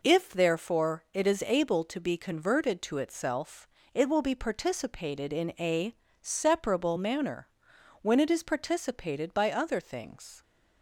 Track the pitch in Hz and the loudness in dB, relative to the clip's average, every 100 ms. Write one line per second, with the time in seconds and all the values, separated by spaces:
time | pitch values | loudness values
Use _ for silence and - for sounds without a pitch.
0 | 262 370 - 185 180 165 - 165 160 160 | 6 4 4 2 4 4 0 0 0 -2
1 | _ 190 196 202 - 262 311 175 165 185 | _ 0 0 0 2 2 4 0 0 -4
2 | 175 170 - 160 170 269 277 180 - 143 | -4 -4 -4 -4 0 0 0 -4 -4 -6
3 | 123 - 135 123 151 - - _ _ - | -6 -4 -2 -2 -6 -14 -20 _ _ 0
4 | 269 311 277 254 240 208 349 381 240 - | 2 2 0 -2 -4 -2 -2 -2 -6 -6
5 | 160 139 143 151 165 - 170 165 202 - | -6 -4 -4 -2 -4 -2 -2 0 -2 -8
6 | _ _ - - 311 330 233 180 175 170 | _ _ -8 0 2 2 2 0 0 0
7 | 202 277 240 120 - _ _ - - - | -2 -2 -2 -6 -14 _ _ -20 -20 -6
8 | 208 247 311 330 - 302 - 339 - - | 2 4 4 2 0 -4 0 -2 -2 -6
9 | 175 143 165 202 208 208 330 214 - 123 | -6 -4 -2 0 0 0 -2 -4 -4 -12
10 | 107 - - - _ _ _ _ | -12 -16 -20 -20 _ _ _ _